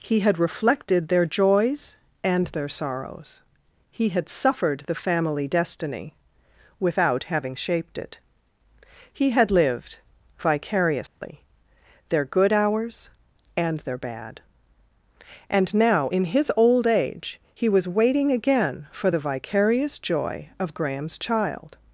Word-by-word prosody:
He 220 -2 +1
had 200 -4 +3
reflected 185 - +1
their 180 -1 +3
joys 200 - +2 0.3
and 180 -1 +1
their 145 -3 -5
sorrows. 145 - -8 0.5
He 225 -2 -1
had 180 -4 -2
suffered 210 - +1
the 170 - -2
family 165 -5 -1
destiny 160 -3 -3 0.6
without 155 -8 +1
having 150 -6 -3
shaped 170 +4 -4
it. - - -10 0.9
He 275 -2 +1
had 230 -4 +4
lived, 140 -10 +1 0.4
vicariously, 165 +2 -2 0.7
their 155 -3 +1
good 190 +9 +3
hours 215 +2 0 0.5
and 165 -2 -1
their 130 -3 -6
bad. 115 -3 -10 1.1
And 195 0 +2
now, 220 -2 +4
in 185 0 0
his 275 - +1
old 235 +2 +5
age, 230 - -1
he 235 - 0
was 190 -3 +3
waiting 255 +9 +3
again 245 - +1
for 190 - 0
the 170 -2 +1
vicarious 205 - 0
joy - - -4
of 185 -5 -5
Graham's 150 0 -4
child. 205 -9 -3
185 Hz, 125 wpm, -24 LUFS, 155-220 Hz, 1.1 s, old